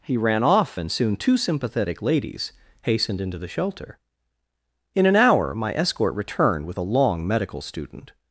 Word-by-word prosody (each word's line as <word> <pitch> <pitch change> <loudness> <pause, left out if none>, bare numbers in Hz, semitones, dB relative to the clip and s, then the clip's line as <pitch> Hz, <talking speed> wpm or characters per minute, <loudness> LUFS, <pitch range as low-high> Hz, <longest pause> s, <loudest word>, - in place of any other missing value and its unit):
He 130 - -2
ran 110 0 +1
off 190 - +3
and 80 -2 -5
soon 110 -5 0
two 255 - +2
sympathetic 150 - -2
ladies - - -2 0.3
hastened 110 -3 0
into 95 -2 -5
the 90 0 -9
shelter. 190 - -6 1.0
In 190 0 +4
an 190 +1 +6
hour 245 0 +5
my 110 -1 -4
escort 170 +4 0
returned 100 -7 0
with 90 +2 -7
a 90 - -3
long 105 -5 +1
medical 105 -1 -2
student. - - -11
115 Hz, 165 wpm, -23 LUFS, -, 1.0 s, an